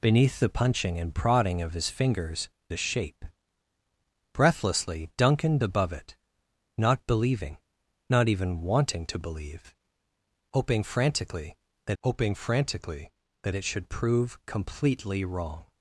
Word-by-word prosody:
Beneath 120 Hz, +4 st, +5 dB
the 120 Hz, -, +3 dB
punching 120 Hz, -8 st, 0 dB
and 85 Hz, -1 st, -5 dB
prodding 115 Hz, -5 st, +3 dB
of 85 Hz, -1 st, -6 dB
his 85 Hz, -1 st, -1 dB
fingers, 95 Hz, -12 st, -1 dB, 0.2 s
a -, -, -5 dB
shape. -, -, -2 dB, 1.1 s
Breathlessly, 80 Hz, 0 st, +2 dB
Duncan 145 Hz, +4 st, +4 dB
above 95 Hz, -5 st, +1 dB
it, -, -, -14 dB, 0.6 s
not 120 Hz, +4 st, +3 dB
believing, 115 Hz, -, 0 dB, 0.5 s
not 120 Hz, -2 st, +5 dB
even 95 Hz, -5 st, 0 dB
wanting 95 Hz, -, +1 dB
to -, -, -5 dB
believe, 80 Hz, -1 st, -11 dB, 0.8 s
hoping 120 Hz, -5 st, +1 dB
frantically 125 Hz, -, -1 dB, 0.3 s
that -, -, -2 dB
hoping 120 Hz, -5 st, 0 dB
frantically 115 Hz, -, -3 dB, 0.3 s
that 100 Hz, -1 st, -3 dB
it 100 Hz, -, -3 dB
should 95 Hz, -1 st, -4 dB
prove 120 Hz, +1 st, 0 dB
completely 100 Hz, 0 st, -2 dB
wrong. 85 Hz, -3 st, -6 dB
105 Hz, 120 wpm, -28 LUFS, 85-125 Hz, 1.1 s, Beneath